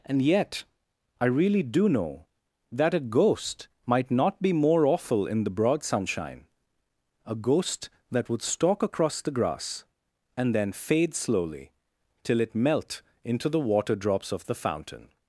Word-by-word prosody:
And 135 0 +1
yet 180 +8 +2 0.6
I - - +2
really 180 +11 +3
do 165 - +2
know 70 - -2 0.5
that 155 +8 +2
a 175 - +3
ghost 120 -7 +1 0.2
might 125 +1 +1
not 190 - +2
be 190 0 +2
more 155 0 +4
awful 140 - +1
in 110 0 -1
the - - -2
broad 115 +10 +1
sunshine 85 - -4 0.8
a 110 - -6
ghost 130 +12 0 0.2
that 120 -2 -2
would 115 -1 -3
stalk 190 - +1
across 165 -7 0
the 155 - -3
grass, 120 -7 -3 0.5
and 125 -2 0
then 105 -2 0
fade 160 - +1
slowly, 80 - -2 0.5
till 115 -1 +1
it 115 - -2
melt 110 - 0 0.2
into 120 +4 -2
the 160 +1 +1
water 105 -3 +1
drops 100 -1 -2
of - - -6
the - - -3
fountain. - - -7
125 Hz, 155 wpm, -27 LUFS, 110-160 Hz, 0.8 s, more